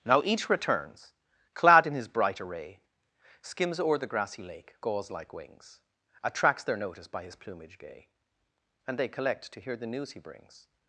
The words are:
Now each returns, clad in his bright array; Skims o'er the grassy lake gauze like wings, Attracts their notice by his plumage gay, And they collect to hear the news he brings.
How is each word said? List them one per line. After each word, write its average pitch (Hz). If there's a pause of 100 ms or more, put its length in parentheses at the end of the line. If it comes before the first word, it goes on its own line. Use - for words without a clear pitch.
Now 131
each 214
returns, 82 (400)
clad 165
in 151
his 123
bright 101
array; 87 (640)
Skims 175
o'er 156
the 131
grassy 104
lake 87
gauze 104
like 90
wings, - (420)
Attracts 139
their 120
notice 95
by 90
his 90
plumage 85
gay, - (760)
And 127
they 113
collect 131
to 107
hear 120
the 117
news 131
he -
brings. - (200)